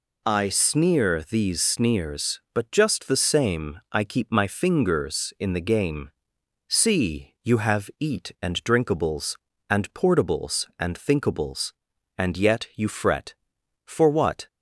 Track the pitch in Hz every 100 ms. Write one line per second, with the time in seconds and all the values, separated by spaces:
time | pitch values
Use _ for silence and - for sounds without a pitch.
0 | _ _ 113 104 101 - - 147 175 165
1 | 101 82 - 113 98 80 - - 120 110
2 | 78 71 - - _ 120 117 - 214 -
3 | - 135 - 151 120 82 76 78 _ 110
4 | 104 - - 110 101 - 180 165 95 78
5 | 71 - - - 98 90 87 110 90 76
6 | 69 _ _ _ _ _ _ - 226 196
7 | 95 71 69 _ 110 117 110 104 101 _
8 | 156 110 - - 90 87 - 120 123 87
9 | 82 73 - - _ _ _ 104 98 -
10 | 185 165 92 73 76 - - - 87 87
11 | - 143 117 - 71 67 - _ _ _
12 | _ - 92 87 104 113 - - 107 -
13 | 101 71 - - _ _ _ _ - -
14 | 160 151 113 - - _